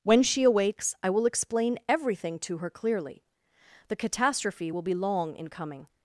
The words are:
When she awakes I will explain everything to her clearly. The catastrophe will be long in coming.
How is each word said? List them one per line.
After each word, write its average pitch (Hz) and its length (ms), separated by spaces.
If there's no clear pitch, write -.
When 226 200
she 262 200
awakes 208 600
I 190 80
will 220 160
explain 233 500
everything 214 520
to - 180
her 170 140
clearly. 202 520
The 160 80
catastrophe 214 720
will 175 140
be 185 120
long 180 420
in 160 120
coming. 147 400